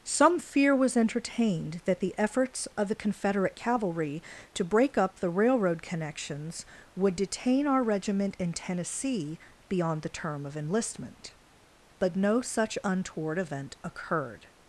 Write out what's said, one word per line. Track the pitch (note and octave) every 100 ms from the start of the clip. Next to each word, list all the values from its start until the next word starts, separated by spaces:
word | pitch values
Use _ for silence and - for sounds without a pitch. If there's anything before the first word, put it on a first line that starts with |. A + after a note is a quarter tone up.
Some | - - D4 F4
fear | - C#4+ C#4
was | C4+ C4 B3
entertained | A3+ A#3+ - - A3+ E3 D3+ E3+ -
that | F3+
the | F#3 -
efforts | G#3+ B3+ B3+ - - -
of | G3+
the | A3
Confederate | G#3+ F#3+ G3+ G3+ F#3 -
cavalry | A3+ A#3+ G3+ E3 D#3 D3+ - - -
to | -
break | F3 G#3+ C#4 -
up | F#3+ -
the | F3+
railroad | F3 A3+ C4 F#3 E3
connections | - E3+ D#3 - - D3 D3+ - - - - -
would | G3 F3
detain | F#3+ - B3+ C4 D4
our | C4
regiment | A3+ G3+ G3+ G3 G3 -
in | F3+
Tennessee | D#3+ - F3 E3 - C4+ A#3+ D3 E3+ - - -
beyond | F#3 E3 D#3
the | D#3+
term | - E3+ D3 C#3+
of | D3
enlistment, | D3+ G#3+ A3+ - - - - - _ _ _ _ _ -
but | F#3 F3+
no | G3+ A3+
such | - - A3 -
untoward | G3+ F#3 F3+ - D#3 D#3+
event | D#3+ C#3 C#3 -
occurred. | E3+ - - E3 B2+ G#2 - -